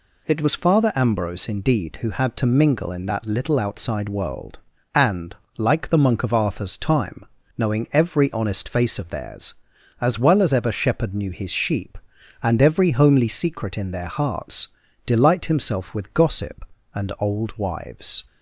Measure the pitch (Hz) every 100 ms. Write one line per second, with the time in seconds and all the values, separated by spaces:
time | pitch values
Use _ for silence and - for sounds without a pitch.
0 | _ _ - 156 147 - 175 202 220 135
1 | 123 98 87 90 - 104 104 117 80 -
2 | 113 - 131 - 123 131 151 127 87 90
3 | 95 101 110 107 - 143 101 - - 107
4 | 101 101 85 60 50 - _ _ _ 147
5 | 127 90 85 - _ - 110 156 - 160
6 | 139 117 113 117 104 - 98 - - 156
7 | 104 - - _ _ - 110 107 120 143
8 | 170 147 139 110 110 101 - 120 120 -
9 | 82 78 57 50 - - _ _ _ _
10 | 123 113 135 202 175 127 113 - 139 -
11 | 117 101 98 87 95 - - 135 - -
12 | - _ - - 120 117 143 160 185 127
13 | 147 139 113 - 170 - - - 95 90
14 | 87 - 143 92 - - - _ _ _
15 | - 113 143 180 - 156 - 101 - 107
16 | 98 - 123 - 78 - - - _ 104
17 | 98 107 104 104 110 113 95 80 - -
18 | - - - _